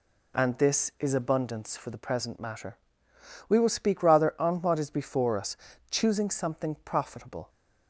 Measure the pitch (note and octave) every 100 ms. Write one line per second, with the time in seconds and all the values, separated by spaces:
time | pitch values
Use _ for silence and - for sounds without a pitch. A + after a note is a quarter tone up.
0 | _ _ _ - B2+ B2 C#3+ C#3+ - _
1 | C#3+ C3+ B2 C3 A#2+ A2+ G#2+ - - A2+
2 | - B2 A#2 - A#2 A2 F#2+ - _ _
3 | _ _ - - - A3 A#3 - G#3+ F#3+
4 | E3+ D#3 D#3 - E3+ F3 F3 D#3+ C#3+ D3
5 | - C#3 B2 G#2 - - - - _ -
6 | A3 G#3 G#3 - E3 D#3 D#3 D3+ - D#3+
7 | - B2 - E2+ - _ _ _